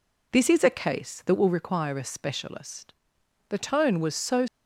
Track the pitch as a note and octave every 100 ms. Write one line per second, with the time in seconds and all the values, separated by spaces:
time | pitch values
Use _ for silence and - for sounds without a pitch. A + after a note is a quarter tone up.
0 | _ _ _ B3 B3+ E4 - - D#3+ C#3+
1 | - - - G3 G3 E3+ - F3+ D3+ C#3
2 | C3 - C#3+ - - - - - - _
3 | _ _ _ _ _ G#3 - C#4 D#4 F3
4 | D#3+ - - B3 B3+ _